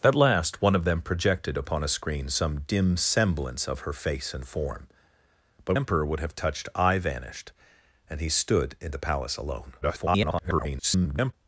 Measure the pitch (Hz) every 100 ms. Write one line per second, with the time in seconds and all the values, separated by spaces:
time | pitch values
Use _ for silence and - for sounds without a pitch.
0 | 131 139 139 95 80 - 101 95 85 82
1 | - 85 101 87 - 69 69 78 73 -
2 | - 73 69 - 80 73 71 98 92 87
3 | - - 104 76 65 62 - 69 - 71
4 | 78 69 - 65 65 - 71 55 - _
5 | _ _ _ _ _ _ - 110 135 85
6 | 76 78 78 - 80 73 - - 92 95
7 | 85 62 62 - - _ _ _ _ _
8 | _ 73 80 - - 98 67 - - 69
9 | - 71 60 - 69 62 - - - -
10 | - 92 78 85 - 85 73 69 - 92
11 | 85 67 127 -